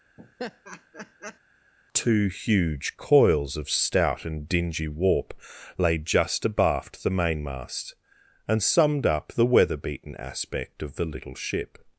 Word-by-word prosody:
Two 105 -4 +3
huge 85 -7 -1
coils 75 +1 +4
of 75 - -7
stout - - +2
and 80 -2 -7
dingy 85 -3 -1
warp 90 +6 0 0.4
lay 85 -3 +2
just 75 - 0
abaft - - 0
the - - +1
mainmast, 75 -8 -3 0.5
and 110 0 +1
summed 150 - +4
up 75 0 -1
the 120 -1 +3
weather 125 -10 +4
beaten 75 -1 -8
aspect 65 +3 -6
of 70 -1 -9
the 85 - -2
little 80 - -10
ship. - - -5
80 Hz, 120 wpm, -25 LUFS, 75-95 Hz, 0.5 s, coils